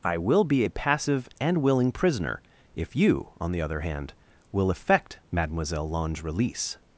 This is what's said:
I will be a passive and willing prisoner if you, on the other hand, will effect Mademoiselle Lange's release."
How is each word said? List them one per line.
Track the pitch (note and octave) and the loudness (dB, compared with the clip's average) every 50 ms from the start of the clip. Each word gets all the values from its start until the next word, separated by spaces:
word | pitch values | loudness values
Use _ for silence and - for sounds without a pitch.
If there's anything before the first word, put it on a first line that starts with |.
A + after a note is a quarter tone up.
| - | -2
I | F2+ F2 | -2 -2
will | E2+ E2+ G#2 D3 G3+ G#3 | 0 0 2 2 2 4
be | C#3+ C#3 C3 A2 | 2 2 2 2
a | F#2 | 0
passive | - - - C#3+ C#3+ D3 - D3 C#3+ C3+ B2 - - - | -2 -2 0 0 0 0 0 -2 -2 -2 -2 -8 -8 -4
and | C3+ D#3+ F3+ E3+ | -2 0 0 2
willing | C3+ C3+ C3+ B2+ B2 B2+ | 2 4 4 4 2 2
prisoner | - - - F#3 D3 G#2 E2 B1+ - - _ _ _ _ _ _ - | 2 2 2 2 2 0 -2 -4 -4 -6 _ _ _ _ _ _ -8
if | - E2 - - | -8 -8 -4 0
you, | A#2 G#2 A#2+ E2+ C#2 - - - - | 2 4 4 4 2 -2 -10 -10 -6
on | - E2+ | -4 -2
the | F2 E2+ | -2 -2
other | D#2+ D2+ D#2+ D2+ | -2 -2 -2 -4
hand, | D2+ D#2+ D2+ D2 C#2+ C#2 - _ _ _ _ _ _ _ | -4 -4 -4 -6 -8 -10 -12 _ _ _ _ _ _ _
will | - G2 F#2+ F#2 | -2 0 2 2
effect | F2 - - - G3 F#3 - - - - _ _ | 0 -2 2 2 2 2 2 -6 -20 -20 _ _
Mademoiselle | - F2 E2 D2+ D#2+ E2 D#2 D#2 E2+ D2+ D#2 D#2 | -2 -2 -2 0 -2 -4 -4 -2 -4 -4 -4 -2
Lange's | E2 E2 D#2+ D#2+ D#2 D2+ D#2+ | -2 -2 -2 -2 -4 -4 -6
release." | D#2+ D#2 F#2 B2 - - - - - - - _ _ _ | -4 -2 -2 -2 -2 -2 -6 -10 -10 -10 -14 _ _ _